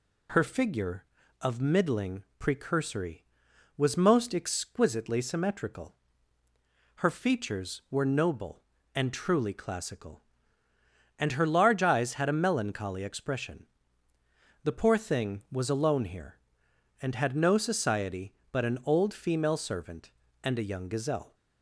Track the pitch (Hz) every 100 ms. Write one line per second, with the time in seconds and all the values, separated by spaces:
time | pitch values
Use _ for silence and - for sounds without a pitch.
0 | _ _ - 165 147 - 254 127 92 90
1 | _ _ _ _ 131 117 139 180 175 107
2 | 95 95 - _ - 135 - 165 - 107
3 | 90 80 _ _ _ _ _ - 143 175
4 | 190 240 240 175 - - - - 220 113
5 | 110 117 127 170 190 196 107 - 78 _
6 | _ _ _ _ _ _ _ _ _ -
7 | 175 - 240 247 - 98 92 - _ 135
8 | 135 139 170 123 92 - _ _ _ 135
9 | 131 127 - 170 107 98 - 90 - 95
10 | 80 76 _ _ _ _ _ _ _ _
11 | _ - 147 127 160 165 214 202 180 127
12 | 123 - 143 151 185 156 104 - 104 95
13 | 98 - - 131 - - - _ _ _
14 | _ _ _ _ _ _ 151 147 226 220
15 | - 135 104 98 - 127 123 139 156 143
16 | 98 85 69 _ _ _ _ _ _ _
17 | 131 123 139 139 165 214 214 214 - 107
18 | 98 92 95 _ _ 131 120 127 147 156
19 | 202 - - 160 156 160 - 95 80 82
20 | - _ _ _ 135 120 101 95 92 110
21 | 120 110 - _ _ _